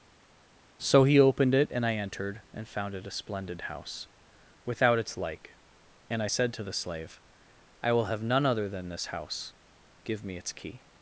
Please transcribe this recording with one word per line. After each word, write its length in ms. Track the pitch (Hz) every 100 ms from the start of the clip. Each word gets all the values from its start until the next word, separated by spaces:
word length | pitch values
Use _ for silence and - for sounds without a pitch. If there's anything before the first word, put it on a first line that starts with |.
| _ _ _ _ _ - - -
So 220 | - 143
he 160 | 135 143
opened 340 | 135 131 131
it 140 | 135 147
and 140 | 127
I 120 | 117 110
entered 440 | 101 - 98 104 -
and 120 | - 110
found 280 | 104 101
it 120 | 98 101
a 40 |
splendid 520 | - - 98 95 87 -
house, 400 | 73 - - - _ - - - -
without 340 | - 117 123 117
its 200 | 110 -
like; 320 | 85 80 - - _ _ - - _
and 140 | 113
I 60 | 107
said 280 | - 123
to 100 | 113
the 80 | 98
slave, 480 | - 90 82 82 - - - - - - -
'I 120 | 120
will 120 | 120 107
have 160 | 110
none 240 | 113 131 143
other 240 | 113 101
than 200 | 98 90
this 180 | 85 -
house; 460 | 85 76 - - - _ _ _ -
give 200 | - 107
me 140 | 104 90
its 140 | -
key.' 300 | - 80 123 _ _